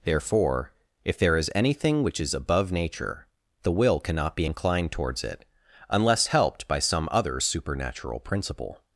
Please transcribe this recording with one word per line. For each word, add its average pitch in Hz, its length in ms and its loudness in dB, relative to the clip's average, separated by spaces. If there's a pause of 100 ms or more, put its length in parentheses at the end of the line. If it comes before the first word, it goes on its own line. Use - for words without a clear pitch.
Therefore, 78 680 0 (320)
if - 140 -2
there 82 200 4
is 78 160 0
anything 147 500 2
which 101 160 -2
is 73 140 -2
above 87 380 0
nature, - 560 -4 (360)
the 92 80 2
will 95 280 4
cannot 80 360 -2
be 80 100 0
inclined 87 480 0
towards 64 320 -4
it, - 220 -10 (440)
unless 110 380 2
helped - 400 2
by 73 120 0
some 80 320 0
other 71 300 0
supernatural 65 800 -4
principle. - 600 -6 (140)